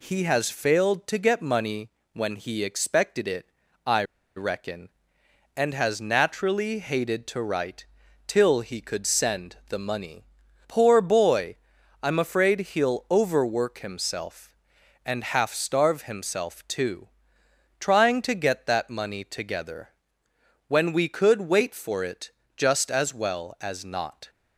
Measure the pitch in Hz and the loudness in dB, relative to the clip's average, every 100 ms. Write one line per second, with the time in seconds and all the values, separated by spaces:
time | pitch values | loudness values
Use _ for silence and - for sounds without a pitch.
0 | - 190 170 127 110 - 143 165 190 190 | -4 -2 2 2 0 -2 4 4 4 0
1 | - 214 220 226 156 120 110 107 110 _ | -2 0 2 2 2 0 0 -6 -10 _
2 | _ 113 107 101 120 110 101 - - 160 | _ -4 -4 -4 -6 -2 -2 -2 0 2
3 | 196 - 101 90 - _ _ _ - 110 | 0 -4 -4 -6 -8 _ _ _ 0 2
4 | 101 _ _ 95 98 90 - 87 92 _ | 0 _ _ -6 -4 -4 -8 -12 -14 _
5 | _ _ _ _ _ - 147 139 117 107 | _ _ _ _ _ -4 -4 0 -2 -2
6 | 107 117 156 - 190 202 214 220 180 135 | 0 2 2 0 -2 -2 -2 -6 -4 -2
7 | 117 113 - 127 110 92 87 - - _ | -2 -4 -6 -8 -4 -4 -4 -10 -20 _
8 | _ _ - 202 202 127 113 117 - 104 | _ _ 0 4 6 4 0 -10 -6 -4
9 | 101 - 123 98 90 - _ 101 98 107 | -2 0 0 -2 -8 -18 _ -8 -4 -6
10 | 87 78 _ _ _ _ - 226 233 233 | -6 -16 _ _ _ _ -4 4 6 6
11 | 175 220 196 113 85 - _ _ _ _ | 6 4 4 2 -2 -12 _ _ _ _
12 | 139 160 165 185 190 202 190 165 135 123 | 0 0 0 2 2 2 -2 0 0 0
13 | _ 190 208 160 123 113 120 - 101 90 | _ 2 4 2 2 0 -4 -6 -12 -6
14 | - 92 85 - - _ _ _ _ _ | -6 -6 -8 -14 -20 _ _ _ _ _
15 | - 123 - 131 113 - - 135 156 156 | -6 -6 -2 0 0 -4 -2 2 2 0
16 | - 101 92 95 85 - - - 127 87 | -8 -10 -8 -6 -8 -10 -10 -2 -2 -4
17 | 95 _ _ _ _ _ _ _ - 196 | -14 _ _ _ _ _ _ _ 2 4
18 | 233 247 240 214 147 131 - 117 - 113 | 6 2 -2 0 0 0 0 0 0 -6
19 | 104 101 98 - 104 95 82 80 - _ | -6 -6 -10 -10 -6 -8 -8 -14 -16 _
20 | _ _ _ _ _ _ _ 147 170 165 | _ _ _ _ _ _ _ 0 2 0
21 | 170 - 196 220 170 190 247 - - 98 | 0 4 4 4 4 2 2 -8 -6 -4
22 | 90 - - _ _ - 135 139 - 127 | -4 -8 -18 _ _ 0 2 2 0 -2
23 | 143 123 104 90 87 - 101 92 92 90 | -2 -2 -4 -4 -8 -10 -8 -8 -8 -6
24 | 80 _ - _ _ | -6 _ -20 _ _